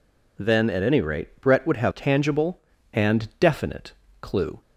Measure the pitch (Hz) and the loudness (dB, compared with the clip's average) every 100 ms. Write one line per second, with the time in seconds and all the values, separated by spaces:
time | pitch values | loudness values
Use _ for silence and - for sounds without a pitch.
0 | _ _ _ - 104 110 113 92 104 147 | _ _ _ -6 0 2 2 0 0 0
1 | 78 76 - - 135 131 165 110 110 - | 0 -6 -8 -4 2 2 2 0 -2 -2
2 | 143 139 147 147 160 185 _ _ _ 110 | -2 0 0 -2 -4 -6 _ _ _ -2
3 | 107 113 113 _ 175 143 82 - - - | 2 0 -2 _ 2 2 -8 -8 -16 -20
4 | _ _ - 98 80 - _ | _ _ -4 -2 -2 -8 _